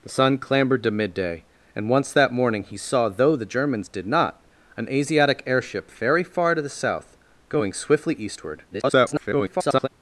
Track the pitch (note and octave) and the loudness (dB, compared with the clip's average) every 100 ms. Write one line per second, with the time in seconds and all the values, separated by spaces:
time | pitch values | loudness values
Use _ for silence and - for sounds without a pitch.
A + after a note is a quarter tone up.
0 | - - C3+ C3+ - C3+ C3+ B2+ A2+ G#2+ | -6 2 2 2 0 0 2 2 0 -2
1 | G#2 F#2 F2+ E2+ _ _ _ - G#2+ C3 | -2 -2 -4 -6 _ _ _ -8 0 2
2 | C#3 D3 C#3 B2 B2 G#2+ F#2+ G2+ - C3+ | 2 2 2 2 0 0 -6 -12 -2 0
3 | A2+ F#2+ C#3 D3+ G2 B2 C#3+ A#2 F#2+ G2+ | 0 2 2 2 -2 -2 -2 -4 -6 -8
4 | F#2 D#3 G#2+ - _ _ _ - A#2 C3+ | -2 0 0 -4 _ _ _ -10 -4 -4
5 | C#3+ D3+ C#3+ C3+ - B2+ - G2 - - | 0 2 4 2 0 -2 -2 -10 -10 -4
6 | A2+ E3 F3+ - E3+ E3 C#3+ - B2 E2 | 0 0 0 -2 0 0 -4 -4 -2 -2
7 | - _ _ _ _ A2+ G2+ - - D3+ | -8 _ _ _ _ -2 -2 -4 0 0
8 | D#3+ C#3 G#2 - D#2 D2+ _ G2+ - C3 | 0 -6 -8 -10 -12 -12 _ -4 2 4
9 | A#2+ D3 - - F#2+ - D3 C3+ C3+ _ | 4 0 -2 0 0 -2 0 0 -2 _